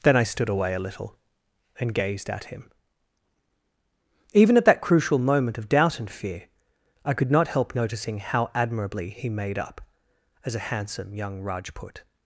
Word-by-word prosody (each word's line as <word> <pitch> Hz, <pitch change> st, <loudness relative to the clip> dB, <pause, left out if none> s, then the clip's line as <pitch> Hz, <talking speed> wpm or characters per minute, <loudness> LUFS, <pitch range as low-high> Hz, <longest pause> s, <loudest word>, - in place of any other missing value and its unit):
Then 145 Hz, -2 st, +7 dB
I 125 Hz, -, +6 dB
stood 115 Hz, +1 st, -2 dB
away 95 Hz, -2 st, -1 dB
a 95 Hz, -, -3 dB
little 95 Hz, 0 st, -9 dB, 0.6 s
and 120 Hz, -2 st, -3 dB
gazed 100 Hz, 0 st, -3 dB
at -, -, -6 dB
him. -, -, -15 dB, 1.6 s
Even 220 Hz, +4 st, +9 dB
at 235 Hz, -, +5 dB
that 220 Hz, -, +8 dB
crucial 160 Hz, -4 st, +3 dB
moment 125 Hz, -3 st, +1 dB
of 110 Hz, -2 st, -9 dB
doubt 155 Hz, +2 st, +4 dB
and 110 Hz, -4 st, -8 dB
fear, 95 Hz, -3 st, -9 dB, 0.6 s
I 140 Hz, -, 0 dB
could 135 Hz, -1 st, -1 dB
not 160 Hz, +3 st, +5 dB
help 130 Hz, -1 st, -2 dB
noticing 115 Hz, -2 st, -3 dB
how 120 Hz, +4 st, -1 dB
admirably 110 Hz, -7 st, -3 dB
he 115 Hz, +5 st, -7 dB
made 100 Hz, -2 st, -5 dB
up -, -, -9 dB, 0.6 s
as -, -, -4 dB
a -, -, -3 dB
handsome 100 Hz, -1 st, -6 dB
young 100 Hz, -2 st, -8 dB
Rajput. 95 Hz, -2 st, -9 dB
115 Hz, 165 wpm, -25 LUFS, 100-135 Hz, 1.6 s, Even